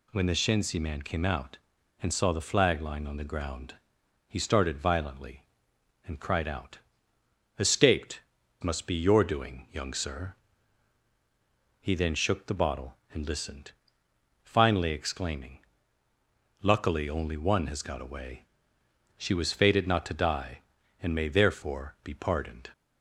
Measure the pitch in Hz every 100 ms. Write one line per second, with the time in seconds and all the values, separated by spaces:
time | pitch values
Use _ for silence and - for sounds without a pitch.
0 | _ 101 90 87 - 107 95 87 78 76
1 | 71 80 90 82 67 - _ _ _ _
2 | 92 - 95 80 - 104 92 78 78 73
3 | 73 71 73 78 71 64 65 - _ _
4 | _ _ _ 92 - 110 85 71 87 85
5 | 73 67 65 67 _ _ _ _ _ _
6 | - 76 - 87 76 71 - - _ _
7 | _ _ _ _ _ - 104 - 139 101
8 | - - _ _ _ _ 90 80 - 85
9 | 85 107 95 73 65 64 - 78 67 -
10 | - 69 92 - _ _ _ _ _ _
11 | _ _ _ _ _ _ _ _ - 90
12 | 85 78 - 98 - 95 80 67 65 -
13 | _ 80 73 76 - 71 - _ _ _
14 | _ _ _ _ _ 113 113 98 85 76
15 | - - 87 73 62 65 _ _ _ _
16 | _ _ _ _ _ _ 98 104 101 78
17 | 73 78 80 78 82 104 69 71 - 64
18 | 64 69 65 62 _ _ _ _ _ _
19 | _ _ - 90 82 - 101 98 87 87
20 | - 76 87 73 65 - _ _ _ _
21 | 87 80 78 82 104 - 78 69 69 _
22 | - 73 - 80 67 64 - _ _ _